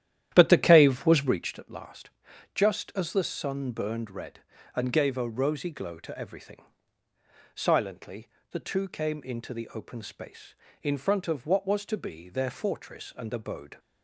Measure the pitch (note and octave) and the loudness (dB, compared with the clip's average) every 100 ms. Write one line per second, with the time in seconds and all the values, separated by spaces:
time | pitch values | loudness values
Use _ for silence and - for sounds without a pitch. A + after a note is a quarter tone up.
0 | _ _ _ - E3 D#3 - E3 C#3+ B2+ | _ _ _ 6 8 6 10 10 10 4
1 | - D#3+ C#3 F#2 - - - F2 - - | 4 4 4 0 -2 -10 -12 -12 -12 -18
2 | - _ _ - - - G#3 G3+ - - | -20 _ _ -20 -14 0 2 2 -8 -6
3 | E3+ G3 - - C#3+ C#3 C3+ A2+ G#2 A2+ | -2 -2 -2 -4 -4 -4 -4 -4 -4 -4
4 | A2 F#2+ D#2 - _ - - - B2+ D#3 | -6 -8 -10 -14 _ -20 -8 -4 0 2
5 | C#3+ B2+ A#2+ A2+ C#3 D3+ F3+ D3+ F2+ E2 | 0 0 -4 0 -2 -2 -6 -6 -8 -8
6 | - - A2 D#2 - - - _ _ _ | -12 -10 -10 -12 -16 -20 -20 _ _ _
7 | _ _ _ - - - - D#3 G2 F2+ | _ _ _ -20 -20 -4 2 2 2 -8
8 | - G2 - _ _ - - F#3+ F#3+ - | -14 -14 -14 _ _ -10 -4 -4 -4 -4
9 | D#3 D3+ C3+ A#2 - A#2 A2+ A2+ - A#2+ | -4 -4 -6 -8 -6 -8 -6 -10 -10 -10
10 | G#2 - - - - _ - _ D3 C#3+ | -12 -14 -16 -16 -20 _ -20 _ -4 -2
11 | G3 G3+ E3+ C#3+ D3 G3 - G3+ - G3+ | 0 0 0 -4 0 0 0 -4 -2 -6
12 | G#2 D#2+ F2 G2+ C3 - G3+ D3+ - D2+ | -6 -10 -6 -4 -4 -2 -4 -4 -10 -16
13 | - - A2+ A2+ G#2+ E2 D2 - _ _ | -14 -10 -8 -6 -6 -8 -10 -20 _ _